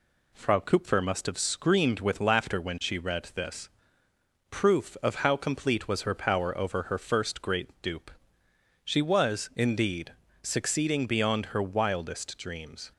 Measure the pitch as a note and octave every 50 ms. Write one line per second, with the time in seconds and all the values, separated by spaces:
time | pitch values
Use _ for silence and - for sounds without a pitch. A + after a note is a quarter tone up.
0 | _ _ _ _ _ _ _ - - - G#2 F#2+ - - - F3+ - - - G2
1 | F#2 F#2+ F#2+ - - - F2+ - - - - - - D#3+ F#3+ G3 E3 B2+ A2 F#2
2 | G2 G2+ F#2+ - G#2 G#2+ A2 A2+ - - - F#2 E2 F2+ F2 F2 - - G2 E2+
3 | E2 F#2 F2 E2+ - - - F#2+ E2+ - - - - - _ _ _ _ _ _
4 | _ _ _ _ _ _ _ _ _ _ - - - G3+ G3 C#3+ - - - -
5 | - A#2+ - - - C#3+ C#3 C#3 - D3 C#3 - - C#3 A#2+ G#2 - - G2+ -
6 | - G#2 G2 - - A2 G2 F#2 F2 F2 - - F#2+ F#2 - F#2 F2+ - G2 F2+
7 | - - A#2+ A2 G#2+ - - - - - F#2 F2+ - - _ _ - F#2 E2+ E2
8 | _ - - _ _ _ _ _ _ _ _ _ _ _ _ _ _ - - D3
9 | D3+ D#3 F#3+ G3+ D#3 A#2 G#2+ G#2+ - - - - A#2+ A#2+ A2+ G#2 A2+ G2+ F2+ E2+
10 | D#2+ - - _ _ _ _ _ - - - B2 - - - D3+ D3+ D#3 D3+ C#3+
11 | C3 A2 A#2 A2 G#2+ G#2+ A2 G#2+ G2+ - - G#2+ G2 F#2 F#2+ A2 A2 G#2 G2 F2
12 | E2 E2 D#2+ - - - - - - F2+ E2+ E2 D#2+ D#2 E2 - - - _